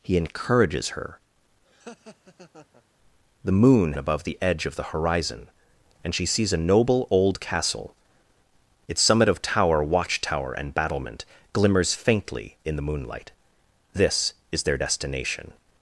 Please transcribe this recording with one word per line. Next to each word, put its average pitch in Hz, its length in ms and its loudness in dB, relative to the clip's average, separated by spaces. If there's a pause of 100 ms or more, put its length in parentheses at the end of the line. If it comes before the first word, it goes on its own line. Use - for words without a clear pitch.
He 90 160 0
encourages 85 720 0
her. - 300 -10 (2250)
The 98 60 0
moon 101 460 6
above 76 280 -2
the - 180 -6
edge 87 240 0
of 80 100 -6
the - 140 -8
horizon, 80 580 -2 (560)
and 87 100 -4
she 90 120 -4
sees 101 260 -2
a 85 60 0
noble 117 520 2
old 95 300 2
castle. - 540 -6 (960)
Its 104 120 -4
summit 110 280 6
of 90 120 0
tower, 85 420 2
watchtower 76 680 -2
and 71 220 -8
battlement, 71 500 -4 (280)
glimmers 98 420 2
faintly 95 720 -4
in 78 120 -4
the 71 60 -4
moonlight. 69 480 -6 (640)
This - 400 0 (180)
is 82 120 -4
their 73 140 0
destination. 69 760 -6 (280)